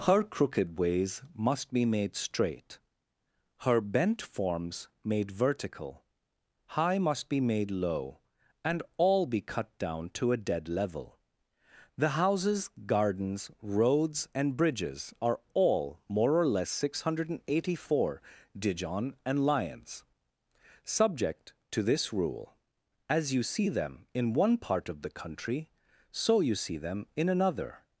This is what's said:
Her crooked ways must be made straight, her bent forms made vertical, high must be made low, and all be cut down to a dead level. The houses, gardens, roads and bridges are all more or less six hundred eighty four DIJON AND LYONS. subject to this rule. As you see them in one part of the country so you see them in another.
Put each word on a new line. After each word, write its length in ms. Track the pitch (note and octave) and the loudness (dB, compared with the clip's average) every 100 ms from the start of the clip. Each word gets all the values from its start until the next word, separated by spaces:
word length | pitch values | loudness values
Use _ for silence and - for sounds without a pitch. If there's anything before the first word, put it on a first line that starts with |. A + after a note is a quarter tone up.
| - | 6
Her 160 | G3+ | 4
crooked 560 | G#3 - C#3 A#2 F2 E2+ | 4 2 2 2 -2 0
ways 420 | F2 F2+ F#2+ - - | 2 2 0 -4 -14
must 360 | - A#2 C#3 - | -2 0 0 -2
be 140 | B2 | 0
made 300 | A#2+ G#2+ G2+ | 2 2 -2
straight, 640 | - - - F#2+ B1+ _ - _ _ _ _ _ _ _ _ | -4 -6 0 0 -2 _ -20 _ _ _ _ _ _ _ _
her 220 | C3 A#2 | 2 2
bent 400 | G#2 A2+ F#3 A3+ | 4 2 2 0
forms 680 | - - F#2 E2+ E2+ - - _ | -6 -2 -2 0 -4 -8 -14 _
made 260 | G#2+ G#2+ G2+ | -2 0 -2
vertical, 760 | F#2+ C3 C#3+ - - D2 C2 _ _ _ _ _ _ _ | 0 -2 -2 -8 -10 -12 -12 _ _ _ _ _ _ _
high 280 | - E3+ F#3+ | -2 0 2
must 320 | F3 C#3+ - | 0 -2 -2
be 100 | C#3 | 0
made 300 | B2 G#2+ G2+ | 2 2 0
low, 480 | F#2+ F2+ D#2 C2+ - _ _ _ _ | 0 0 -2 -6 -14 _ _ _ _
and 160 | D#3 E3+ - - | -4 -4 -6 0
all 300 | F3+ G3 D#3 | 2 4 2
be 140 | A2+ | -2
cut 360 | - - A2 _ | -2 -6 -6 _
down 320 | F2+ D#2+ E2+ | -6 -4 -6
to 160 | - A#2+ | -2 0
a 100 | B2 | 0
dead 260 | G2+ E2+ D#2 | -2 -4 -2
level. 520 | F2 G2+ D#2 A#1+ _ _ _ _ _ _ - - - | -2 -2 -6 -12 _ _ _ _ _ _ -20 -20 -2
The 160 | D3 | 0
houses, 560 | C#3+ F#3 G3 G3 G3+ - - G#2 | 2 2 2 0 -2 -4 -14 2
gardens, 640 | G#2+ G#2 F#2+ F#2+ G2 - _ | 4 4 0 -2 -4 -8 _
roads 680 | G#2+ G2+ A#2 D3 D#3+ D3 - | -2 4 4 4 2 -4 -6
and 240 | C3 C#3+ C3 | -2 -2 2
bridges 560 | E3 A#2 E2 C2+ - - | 0 2 -6 -6 -14 -2
are 180 | A#2 - _ | 0 0 _
all 460 | F#3+ F3+ F#2+ C#2+ D2 - | 2 4 4 -2 -8 -4
more 260 | G2+ A#2+ | 2 4
or 120 | E3 D#3+ | 4 4
less 240 | G2+ F2 | 2 0
six 300 | - C#3+ - | -2 -4 -2
hundred 280 | D#3+ D#3+ D#3+ E3+ - | -2 -2 -4 -6 -2
eighty 460 | D#3 E3+ F3 - | -2 0 -4 0
four 300 | C#3+ F2+ C#2+ - - _ G2+ | 2 2 -2 -14 -20 _ -4
DIJON 560 | G#2 F2 F2 F#2 B2+ C3 | -2 -2 -4 -4 -4 -6
AND 220 | C3 C#3 | -2 0
LYONS. 580 | C#3 C#3+ E2+ - - - _ _ _ _ _ _ - - | 2 2 -2 -8 -16 -18 _ _ _ _ _ _ -20 -18
subject 720 | - - A3 C#3 F#2 - - _ _ | -8 2 2 2 -2 -2 -16 _ _
to 140 | - | -2
this 280 | G#2 D3+ - | 2 0 0
rule. 440 | G#2 E2 A1+ G#1 _ _ _ _ _ - | 0 -2 -2 -12 _ _ _ _ _ -2
As 280 | D#3 C#3+ | -2 0
you 80 | C3 | -2
see 260 | A#2 - G#3 | 0 -2 0
them 380 | A#2 D2 C2 - | 0 -4 -8 -8
in 180 | B2 A#2+ | -2 0
one 240 | A#2+ G#3 A#3 | 2 2 2
part 320 | - F#2 - | 0 -2 -2
of 140 | D#2 | -8
the 80 | - | -8
country 580 | - E2+ D2+ - C3+ D#3+ _ _ _ _ | -10 -12 -8 -4 -6 -6 _ _ _ _
so 300 | - - A3+ | -2 2 4
you 160 | D3 | 2
see 240 | G2+ - D#2+ | 0 -4 -6
them 260 | D#2+ G2 - | -4 -6 -6
in 140 | - F3 | -2 0
another. 540 | F#3 F#3+ B2+ - - _ _ | 2 0 0 -8 -10 _ _